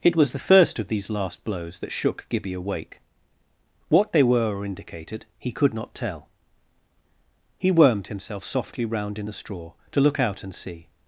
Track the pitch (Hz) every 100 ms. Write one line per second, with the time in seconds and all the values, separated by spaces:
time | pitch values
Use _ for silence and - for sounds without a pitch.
0 | 175 165 139 127 - 190 165 - 101 107
1 | 98 107 92 - - 92 85 - - -
2 | 135 - - 110 98 92 92 87 - -
3 | _ _ _ _ _ _ _ _ _ 160
4 | 208 160 123 123 110 101 101 95 - 85
5 | 80 110 - _ 123 - 139 113 110 -
6 | 110 78 - _ _ _ _ _ _ _
7 | _ _ _ _ _ _ 180 165 143 104
8 | - 98 - 101 - 127 - - 113 110
9 | 104 104 104 - - 92 82 _ _ 143
10 | 143 143 117 98 98 - 98 85 82 _